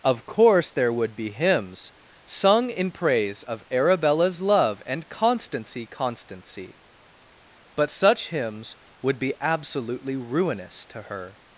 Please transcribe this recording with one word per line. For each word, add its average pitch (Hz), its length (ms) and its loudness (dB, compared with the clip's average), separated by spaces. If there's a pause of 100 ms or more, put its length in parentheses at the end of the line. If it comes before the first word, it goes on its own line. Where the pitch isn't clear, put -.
Of 127 220 2
course 208 460 4
there 123 220 2
would 113 220 0
be 110 140 -4
hymns 110 600 -2 (340)
sung 226 440 4
in 185 220 -4
praise 113 520 0
of 117 280 -8
Arabella's 160 720 2
love 175 440 2
and 151 240 -8
constancy 156 760 -2
constancy, 101 920 -8 (1000)
but 147 160 0
such - 400 2
hymns 113 480 -6 (240)
would 131 180 0
be 131 220 -2
absolutely 135 760 -4
ruinous 123 680 -4
to 110 180 -16
her. 98 380 -12 (160)